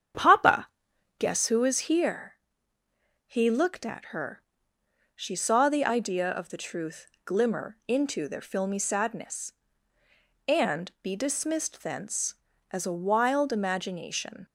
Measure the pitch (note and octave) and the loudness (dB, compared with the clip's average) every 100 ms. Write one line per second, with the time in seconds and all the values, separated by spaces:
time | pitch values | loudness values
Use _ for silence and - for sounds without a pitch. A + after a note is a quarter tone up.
0 | _ - D#4+ G#4 - - - _ _ _ | _ 2 8 8 8 4 -6 _ _ _
1 | _ _ - F#3 - A3+ B3+ B3+ - D#4+ | _ _ -2 0 0 2 2 0 0 0
2 | C#4+ - - _ _ _ _ _ _ _ | 0 -2 -14 _ _ _ _ _ _ _
3 | _ _ _ A#3+ A#3 A3+ F4+ - - - | _ _ _ 2 2 4 0 0 -10 -10
4 | - E3 C#3 - _ _ _ _ _ _ | -10 -8 -8 -10 _ _ _ _ _ _
5 | _ - - F3+ - A3+ C#4+ D4 - A#3+ | _ -14 -8 -4 2 4 4 2 0 0
6 | G3+ F3+ F3+ F3+ F3 E3+ - E3+ D#3+ - | 0 0 0 -2 -8 -12 -8 -6 -6 -10
7 | - _ - F#3+ A#3 E3 - - - C4 | -20 _ -2 2 2 0 -6 -12 -2 0
8 | C#4+ - D3 - - G3 F#3+ G3 - G3+ | 0 -2 -6 -8 -6 -4 -2 -2 -2 0
9 | A3+ E3 - - - _ _ _ _ _ | 0 -4 -10 -12 -12 _ _ _ _ _
10 | _ _ _ _ - D#4+ G3 D#3 F3+ _ | _ _ _ _ 0 2 2 0 -6 _
11 | F#3+ G3 C#4 - D#4 D#4+ - - D#3+ C#3 | -8 -4 -2 -2 -2 -2 -4 -8 -8 -8
12 | - - - - _ _ _ F#3+ F#3+ F3 | -6 -6 -6 -8 _ _ _ -6 -4 -4
13 | F#3 A3 A#3+ C#4+ C#4+ A3 F#3+ F#3 G3 F3+ | 2 4 4 2 0 0 0 -2 -4 -8
14 | - D#3+ - - - | -8 -8 -8 -14 -20